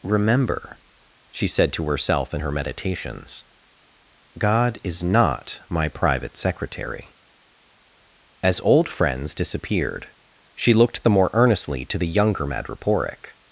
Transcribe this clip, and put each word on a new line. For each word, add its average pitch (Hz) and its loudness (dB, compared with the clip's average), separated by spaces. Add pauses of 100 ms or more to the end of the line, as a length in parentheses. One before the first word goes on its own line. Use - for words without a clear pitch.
"Remember," 107 0 (500)
she - -4
said 82 2
to 78 -4
herself 71 0
in 76 -4
her 76 -2
meditations, 69 -6 (960)
"God 113 0
is 85 -4
not 90 0
my 80 0
Private 67 -2
Secretary." - -6 (1300)
As 92 2
old 147 4
friends 69 -2
disappeared, 80 -4 (440)
she - 2
looked 113 4
the 113 2
more 95 4
earnestly 95 2
to - -6
the 82 0
younger 101 2
madreporic. - -4 (140)